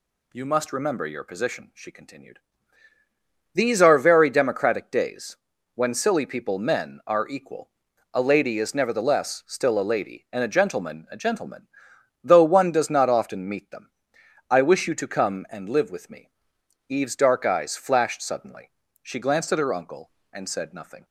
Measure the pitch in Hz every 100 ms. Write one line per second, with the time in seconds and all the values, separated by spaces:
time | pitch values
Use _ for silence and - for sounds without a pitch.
0 | _ _ _ 123 135 151 151 135 147 113
1 | 78 76 - 90 120 - - - - -
2 | 76 76 67 - _ _ _ _ _ _
3 | _ _ _ _ _ 170 233 220 170 147
4 | 143 165 151 131 131 117 131 104 - 120
5 | 82 - - - _ _ _ - 123 120
6 | 214 175 123 127 110 95 123 131 76 71
7 | - 107 - 139 - - - _ _ _
8 | _ 127 127 147 127 107 110 143 120 110
9 | 123 123 - - _ - 135 107 98 113
10 | 80 60 _ 123 120 165 196 110 85 78
11 | 82 - 117 226 80 - _ _ - -
12 | _ _ 127 175 160 190 180 160 147 147
13 | 127 120 107 98 92 101 _ - _ _
14 | _ _ _ _ _ 131 139 180 - 156
15 | 139 - 110 95 - 107 95 143 123 90
16 | - - _ _ _ _ _ _ _ 135
17 | 131 - 135 127 113 90 76 - - 127
18 | 117 - - 76 67 - 60 _ _ _
19 | - 127 120 151 - 165 135 90 85 76
20 | - _ _ 101 95 - 80 87 78 -
21 | _